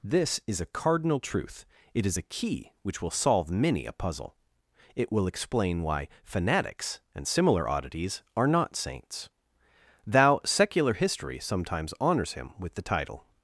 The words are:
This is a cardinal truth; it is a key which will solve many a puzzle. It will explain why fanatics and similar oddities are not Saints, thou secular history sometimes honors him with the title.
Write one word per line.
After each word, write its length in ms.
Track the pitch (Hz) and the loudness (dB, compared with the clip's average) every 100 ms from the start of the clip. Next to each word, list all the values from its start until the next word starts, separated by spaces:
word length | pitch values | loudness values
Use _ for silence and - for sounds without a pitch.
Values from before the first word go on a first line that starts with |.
This 380 | 101 165 160 - - | 2 2 2 -2 -4
is 120 | 90 | -4
a 60 | |
cardinal 540 | 82 - 156 165 160 143 | -4 -2 2 2 2 0
truth; 460 | - 98 - - - _ _ | 0 -4 -4 -14 -20 _ _
it 140 | 117 98 | 0 0
is 100 | 87 | 0
a 60 | |
key 500 | - - 233 127 52 _ | -6 -6 -4 -4 -8 _
which 200 | 101 - | -6 -4
will 80 | 85 | -4
solve 400 | - 139 104 80 | 0 4 4 2
many 340 | 92 160 98 | 0 2 0
a 80 | 57 | -4
puzzle. 420 | - 95 78 60 _ _ _ _ _ - - | -6 -6 -4 -10 _ _ _ _ _ -10 -4
It 160 | 120 | 0
will 140 | 107 92 | 0 0
explain 560 | - - 123 92 85 | -2 -2 0 2 0
why 260 | 80 76 73 - | 0 -2 -4 -14
fanatics 800 | - 101 87 180 - - - - _ | -6 -2 2 0 -2 -8 -10 -10 _
and 140 | - 71 | -10 -2
similar 400 | - 180 95 62 | 2 4 4 2
oddities 540 | 71 67 80 92 - _ - | -2 -4 -6 -6 -6 _ 0
are 120 | 135 | 2
not 280 | 165 156 - | 2 0 -6
Saints, 520 | - 65 _ - - _ _ _ _ _ _ _ - | -8 -10 _ -14 -14 _ _ _ _ _ _ _ 2
thou 340 | 131 139 143 | 6 8 6
secular 500 | - - 208 180 135 | 0 2 4 4 2
history 440 | 107 190 - 67 64 | 2 0 -2 -8 -8
sometimes 560 | - 95 87 85 78 - | -2 -2 -2 -4 -4 -2
honors 320 | 147 160 82 | 0 2 0
him 200 | - 64 - | -6 -12 -8
with 180 | 90 - | -8 -8
the 60 | |
title. 440 | - 85 71 - _ _ | -2 -2 -2 -10 _ _